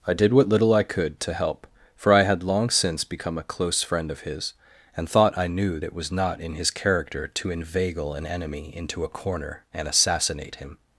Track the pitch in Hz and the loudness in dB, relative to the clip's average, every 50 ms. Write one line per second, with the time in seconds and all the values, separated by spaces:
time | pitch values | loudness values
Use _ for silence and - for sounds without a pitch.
0 | _ - 90 85 104 104 120 135 131 98 107 104 113 110 110 107 98 - - 98 | _ -2 2 4 4 6 6 6 6 6 4 4 6 6 6 4 2 2 -2 -2
1 | 85 76 76 _ - - 82 - 87 80 76 _ - _ _ _ - _ _ _ | -2 -2 -4 _ -6 -6 -4 -2 -2 -2 -4 _ -12 _ _ _ -20 _ _ _
2 | - 107 101 101 95 98 101 82 87 92 95 104 117 120 - - - 90 82 78 | 6 8 8 8 8 6 2 0 0 0 0 0 0 2 0 0 0 0 -2 -4
3 | - _ 87 80 - 87 82 80 80 - - - 90 87 - - - - 87 82 | -6 _ -8 -6 -6 -6 -6 -6 -6 -8 -4 -4 -2 0 0 -2 -2 0 -2 -2
4 | 80 78 71 - - 80 73 78 - - - _ _ _ _ _ _ _ _ - | -2 -4 -8 -8 -8 -8 -8 -6 -8 -10 -10 _ _ _ _ _ _ _ _ -6
5 | 85 - - 110 107 104 - 90 90 87 87 92 101 95 85 76 82 - - 85 | -6 2 6 6 6 6 4 0 -2 -2 0 0 0 0 -2 -4 -6 -8 -8 -8
6 | 80 76 92 95 95 90 - - 82 82 78 80 82 - - - - 101 95 87 | -6 -4 -2 0 0 -2 -2 -6 -8 -10 -8 -4 -4 -4 -4 0 0 2 2 2
7 | 73 - - 71 67 - _ - - 95 87 82 80 80 82 92 92 90 80 82 | 0 -4 -8 -8 -8 -6 _ -6 -6 -4 -6 -6 -8 -4 -2 -2 -2 0 -2 -4
8 | 76 73 73 71 78 85 87 90 85 76 73 73 76 76 73 85 85 - - 87 | -6 -6 -6 -6 -6 -6 -6 -6 -6 -6 -8 -10 -12 -12 -12 -10 -8 -8 -6 -6
9 | 80 - - - - 98 92 82 73 73 - - _ _ - 82 78 73 - - | -6 -6 -8 -6 -6 -4 -4 -4 -6 -8 -12 -14 _ _ -10 -8 -6 0 0 2
10 | - 92 85 82 - - 80 73 - - - - 69 69 71 _ _ _ _ | 2 2 0 0 -2 -4 -4 -6 -10 -12 -14 -14 -14 -16 -16 _ _ _ _